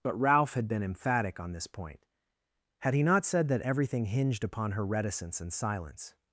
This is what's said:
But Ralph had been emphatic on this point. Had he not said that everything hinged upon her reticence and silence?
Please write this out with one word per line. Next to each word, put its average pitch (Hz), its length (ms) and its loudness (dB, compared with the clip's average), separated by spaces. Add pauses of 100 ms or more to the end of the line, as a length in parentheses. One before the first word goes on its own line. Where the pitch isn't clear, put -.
But 110 160 -2
Ralph 143 360 4
had 117 120 0
been 107 160 0
emphatic 101 560 -2
on 87 120 -8
this 85 160 -8
point. 76 380 -12 (760)
Had 131 140 0
he 143 100 4
not 185 220 4
said 170 240 2
that 123 120 2
everything 131 460 0
hinged 123 400 0
upon 107 280 -2
her 104 120 -2
reticence 101 560 -2
and 87 120 -6
silence? 95 640 -6 (180)